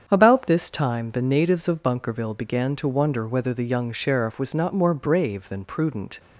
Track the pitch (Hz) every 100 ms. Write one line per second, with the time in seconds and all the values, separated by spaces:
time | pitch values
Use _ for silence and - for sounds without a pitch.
0 | _ 196 214 254 - 170 - - 139 117
1 | 117 123 127 139 170 175 175 165 127 120
2 | 120 113 110 107 110 123 131 139 143 131
3 | 151 127 113 127 127 120 120 123 120 110
4 | - 131 113 - 135 156 175 196 175 151
5 | 143 170 139 98 - 98 95 - 156 104
6 | - - -